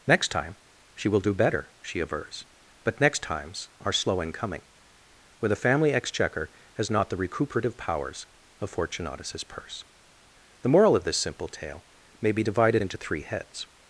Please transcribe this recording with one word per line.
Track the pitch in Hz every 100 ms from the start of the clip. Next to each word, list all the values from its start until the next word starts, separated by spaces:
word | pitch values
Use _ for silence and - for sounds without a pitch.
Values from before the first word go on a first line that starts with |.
| -
Next | 180 -
time | 82 78 - - - -
she | - 110
will | 101
do | 101
better, | 98 120 76 - -
she | - 90
avers; | 80 78 - - - - - -
but | - -
next | 143 -
times | - 78 73 92 - _
are | 98
slow | 95 - 92
in | 82
coming | - 110 80 - - - - - - - -
where | 107
the |
family | 101 123 143 156
exchequer | 131 - - 87 - 78 - -
has | - 107
not | 107 95
the | 92
recuperative | 92 - 147 120 120
powers | - - 78 67 - - - - -
of | 101
Fortunatus's | - 85 - 80 69 87 -
purse. | - - - - - - - - - - - -
The | 120
Moral | 165 214
of | 113
this | 85 -
simple | - 71 85
tale | - 76 71 - - - -
may | 110
be | 110
divided | 107 104 113 107
into | 95 -
three | - 80
heads. | - 101 - - - _